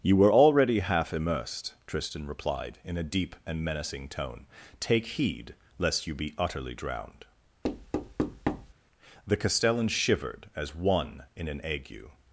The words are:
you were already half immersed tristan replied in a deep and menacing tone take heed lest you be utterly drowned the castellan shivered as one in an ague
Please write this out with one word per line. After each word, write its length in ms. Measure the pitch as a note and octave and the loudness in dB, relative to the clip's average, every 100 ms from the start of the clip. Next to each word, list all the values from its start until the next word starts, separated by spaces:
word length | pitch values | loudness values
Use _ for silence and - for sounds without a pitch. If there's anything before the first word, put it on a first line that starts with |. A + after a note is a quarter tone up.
you 120 | F#2 | 6
were 160 | F#2+ G2+ | 8 10
already 480 | A2 D3+ C#3+ B2 G#2+ | 10 8 8 4 2
half 340 | F#2 F2 E2 | 2 0 0
immersed 640 | E2 E2 D2 A#1 - - - | -2 -2 -2 -4 -10 -12 -14
tristan 400 | - D#2+ - D#2 | -8 -6 -6 -8
replied 540 | D2 C#2 D2+ C2+ B1+ - | -10 -4 -4 -4 -8 -12
in 140 | - F2 | -8 -6
a 60 | |
deep 320 | D#2+ F#2+ E2+ - | -2 -2 -4 -8
and 180 | - D#2+ | -8 -4
menacing 460 | D#2+ D2+ D2 C#2 C#2 | -4 -4 -6 -10 -10
tone 380 | - C2+ A#1 - - - - | -8 -8 -10 -18 -20 -20 -12
take 260 | - A2+ | 0 0
heed 480 | A2+ - B2 A#1+ A1+ - _ - | 0 -2 -2 -2 -12 -18 _ -2
lest 300 | E2+ - - | 0 0 -4
you 80 | |
be 180 | C#2+ D#2 - | -6 -6 -2
utterly 360 | F2 - B1+ | -2 -2 -8
drowned 520 | A#1+ D2 A#1 - - - _ _ _ - - - - - - - - - - - _ _ _ - - - | -8 -6 -6 -10 -16 -20 _ _ _ -8 -8 -6 -8 -6 -4 -4 -2 -4 -4 -12 _ _ _ -20 -18 -2
the 100 | G2+ | 0
castellan 520 | G2+ - A#2 A#2 A2+ | 2 2 2 2 0
shivered 600 | - - F#2 C2 - - | 0 2 2 0 -10 -12
as 200 | - D2 | -6 -6
one 500 | D#2 F#2 F#2 A#1+ A#1 - | 0 2 2 0 -10 -18
in 140 | - D#2+ | -8 -6
an 120 | C#2+ | -6
ague 480 | D#2+ D2 B1 G#1 G#1 - _ | -4 -6 -6 -16 -16 -20 _